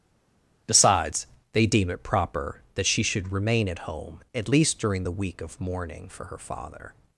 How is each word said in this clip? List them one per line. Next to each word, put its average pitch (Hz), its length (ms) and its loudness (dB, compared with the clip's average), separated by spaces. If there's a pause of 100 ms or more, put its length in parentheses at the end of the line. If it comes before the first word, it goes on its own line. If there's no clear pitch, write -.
(680)
Besides, 95 580 4 (260)
they 113 140 6
deem 101 240 4
it - 140 -8
proper - 580 -2 (120)
that 98 120 -4
she - 160 0
should 92 300 -2
remain 104 360 0
at 85 120 -6
home - 400 -12 (140)
at 110 140 -4
least 147 320 4
during 95 260 0
the 90 80 -2
week 95 280 -4
of 85 200 -12
mourning 90 480 -6
for - 180 -14
her - 120 -12
father. - 560 -12 (240)